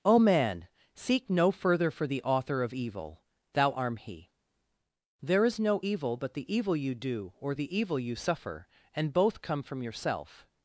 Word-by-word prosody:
O 215 Hz, +4 st, +8 dB
Man! 130 Hz, -, +4 dB, 0.3 s
seek 255 Hz, -3 st, 0 dB
no 180 Hz, +1 st, +5 dB
further 175 Hz, -4 st, +2 dB
for 155 Hz, -, -3 dB
the 135 Hz, -2 st, -3 dB
author 130 Hz, 0 st, +1 dB
of 120 Hz, +1 st, -4 dB
evil; 100 Hz, -11 st, -7 dB, 0.3 s
thou 140 Hz, -1 st, +5 dB
arm 125 Hz, -3 st, -3 dB
he. 85 Hz, -5 st, -15 dB, 0.9 s
There 195 Hz, +5 st, +4 dB
is 235 Hz, -2 st, +2 dB
no 210 Hz, -2 st, +2 dB
evil 185 Hz, -12 st, -2 dB
but 135 Hz, 0 st, -6 dB
the 145 Hz, +8 st, -6 dB
evil 205 Hz, -7 st, +1 dB
you 135 Hz, -3 st, -2 dB
do 115 Hz, -6 st, -6 dB
or 140 Hz, +1 st, -3 dB
the 145 Hz, +4 st, -6 dB
evil 195 Hz, -9 st, 0 dB
you 120 Hz, -1 st, -4 dB
suffer, 115 Hz, -, -4 dB, 0.3 s
and 155 Hz, -2 st, -2 dB
both 195 Hz, +4 st, +3 dB
come 150 Hz, -4 st, -3 dB
from 130 Hz, +1 st, -8 dB
yourself. 115 Hz, -2 st, -6 dB
140 Hz, 180 wpm, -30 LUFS, 120-185 Hz, 0.9 s, O